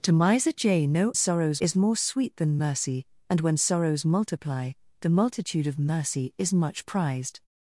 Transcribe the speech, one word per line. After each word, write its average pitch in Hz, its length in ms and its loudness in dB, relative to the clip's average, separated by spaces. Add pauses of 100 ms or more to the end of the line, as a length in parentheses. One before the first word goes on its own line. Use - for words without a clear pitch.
To - 80 2
miser 196 400 4
J 180 360 2
no 170 260 2
sorrows 165 500 0
is 170 140 0
more 208 220 2
sweet - 400 -4
than 151 200 0
mercy, 139 500 -2 (220)
and 180 120 2
when 160 160 2
sorrows 160 500 0
multiply, 151 680 -2 (280)
the 165 100 0
multitude 180 560 0
of 147 140 -4
mercy 143 580 -2
is 190 160 -2
much 165 320 0
prized. 135 560 -4 (220)